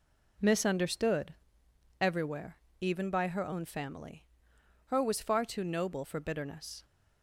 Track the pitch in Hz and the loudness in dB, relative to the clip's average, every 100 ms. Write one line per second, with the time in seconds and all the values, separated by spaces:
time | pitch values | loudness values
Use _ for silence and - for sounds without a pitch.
0 | _ _ _ - 208 220 214 185 180 - | _ _ _ 2 6 6 4 2 2 2
1 | 226 170 147 - _ _ _ _ _ _ | 2 2 -2 -14 _ _ _ _ _ _
2 | 185 170 151 147 165 - _ _ 185 180 | 0 2 -2 -4 -10 -16 _ _ -2 0
3 | 190 185 180 185 180 175 165 156 139 - | 0 0 0 -2 -2 -4 -4 -6 -6 -8
4 | - - _ _ _ _ _ _ _ 262 | -12 -16 _ _ _ _ _ _ _ 0
5 | 247 214 - 220 240 - 180 165 185 156 | 2 0 2 2 2 -4 -2 0 -2 -4
6 | 143 160 151 156 143 151 - - _ _ | -6 -6 -4 -4 -6 -10 -12 -14 _ _
7 | _ _ | _ _